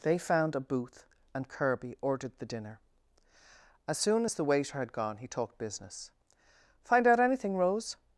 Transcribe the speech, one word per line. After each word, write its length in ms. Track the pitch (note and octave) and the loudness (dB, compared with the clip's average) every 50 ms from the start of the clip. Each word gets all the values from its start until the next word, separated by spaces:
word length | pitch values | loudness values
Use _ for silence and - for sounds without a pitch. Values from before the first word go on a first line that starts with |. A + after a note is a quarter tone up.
They 160 | - D#3 E3+ | 2 2 0
found 380 | F3 - - F3 D#3+ D#3+ D#3 D3 | 0 2 0 2 2 2 0 -2
a 40 | C3+ | -4
booth 460 | C3 _ C#3 B2+ A#2+ - - - - _ _ _ _ _ _ | -4 _ -2 -2 -2 -6 -12 -20 -20 _ _ _ _ _ _
and 140 | C3+ C3+ | -10 -10
Kirby 480 | - - - D3 C3+ B2+ A#2+ - B2 A2 _ | -8 -6 -2 0 0 0 -2 -4 -14 -12 _
ordered 360 | - C#3 C3+ C3 - B2 _ _ | -2 -2 -2 -2 -4 -10 _ _
the 60 | C3+ | -10
dinner. 340 | A#2 B2 A2+ G#2+ G#2+ G#2+ - _ _ _ _ _ _ _ _ _ _ _ - - - - - - - _ _ _ | -10 -8 -10 -10 -12 -14 -18 _ _ _ _ _ _ _ _ _ _ _ -20 -20 -20 -20 -20 -20 -20 _ _ _
As 100 | - D#3 | -6 -2
soon 280 | - - G#3 G#3+ A3+ A#3 | 0 2 2 2 2 2
as 100 | A3 - | 0 -2
the 120 | - D#3 | 0 2
waiter 340 | C#3+ C#3+ C#3+ C#3+ - - C#3 | 4 4 2 2 -2 -4 -6
had 140 | B2+ A2+ - | -6 -6 -4
gone 240 | A#2+ A2+ G#2+ G#2+ | -4 -4 -4 -4
he 100 | A2 C3 | -8 -12
talked 300 | B2 - B2+ A#2 G#2 _ | -8 -4 -4 -4 -4 _
business. 540 | _ A2+ G#2+ - - G2+ G2 - - - - _ _ _ _ _ _ _ _ _ _ _ _ _ _ _ | _ -8 -8 -8 -12 -14 -16 -16 -16 -18 -18 _ _ _ _ _ _ _ _ _ _ _ _ _ _ _
"Find 220 | - B3 B3 A#3+ | 4 4 6 8
out 140 | A#3+ A#3 A#3 | 6 6 6
anything, 360 | B3 B3 C4 B3+ - G3 F#3+ | 6 2 2 0 -2 -2 0
Rose?" 420 | F#3 F3+ F3+ G3 A3 A3+ - - _ _ _ _ | 2 2 2 2 0 -4 -8 -12 _ _ _ _